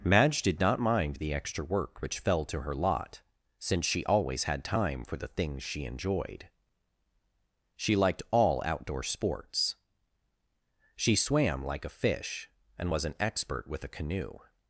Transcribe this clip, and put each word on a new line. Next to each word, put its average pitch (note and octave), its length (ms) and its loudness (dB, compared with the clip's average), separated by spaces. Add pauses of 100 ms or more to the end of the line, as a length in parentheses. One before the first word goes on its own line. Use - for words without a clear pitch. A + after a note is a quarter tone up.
Madge A#2 380 6
did F2 180 2
not F#2+ 220 4
mind G2+ 360 2
the D2 200 -4
extra D2 300 -4
work F2 380 -2
which - 180 -6
fell E2+ 260 2
to C#2+ 160 -4
her C#2+ 140 -4
lot D#2+ 460 -2 (380)
since F2 260 0
she - 200 -2
always D#2+ 380 2
had C#2+ 200 -2
time D2+ 400 0
for - 140 -6
the - 100 -8
things D2 360 -4
she D2 220 -6
enjoyed. D#2+ 640 -4 (1300)
She - 200 2
liked F#2+ 360 4
all F#2+ 340 4
outdoor C#2+ 380 -4
sports. - 720 -4 (1200)
She A2+ 200 4
swam F#2+ 500 2
like C#2 200 -4
a C#2+ 40 -6
fish - 600 -2 (280)
and F2+ 140 -2
was D#2+ 160 0
an D2+ 140 -2
expert - 480 -2
with D2+ 160 -6
a - 60 -10
canoe. D#2+ 500 -6 (300)